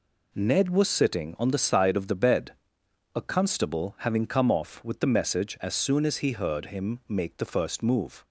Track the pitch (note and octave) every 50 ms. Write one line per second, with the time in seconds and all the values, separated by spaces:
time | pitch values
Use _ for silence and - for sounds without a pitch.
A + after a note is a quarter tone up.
0 | _ _ _ _ _ _ _ G#2 G2+ G#2+ C3+ F#3 G3 F3+ F3+ F#3+ G3+ - - -
1 | C3+ - - F2 D#2 D#2 E2 - A#2+ B2+ C3+ C3+ - - - G2 F#2+ F#2+ F#2 G2
2 | G2 G2 G2+ F2+ A#2 B2+ A#2 E2 - - - _ _ _ _ _ _ _ _ _
3 | _ _ _ A#2+ - - - F#3 G3 F#3+ - - - D#2 D#2 D#2+ E2+ G2+ - -
4 | - A#2+ A2+ A2 A2 - - C3+ B2+ A#2+ G2 D#2+ D#2 - - - - A#2 A2+ _
5 | - C#3 A#2+ G2+ - - - F2+ G#2 - - - - F#2 - - - - C#3 D3
6 | D3+ D3+ C#3+ - - C#3 A#2+ G2 G2 D#2+ D2+ D2+ D2+ - G#2 G2 F#2+ G#2 A#2+ A#2+
7 | _ - A2 F#2+ F2 E2 _ - G#2+ - - F#2+ E2 E2 - - - A2+ B2+ A#2
8 | D#2+ B1+ - - _ _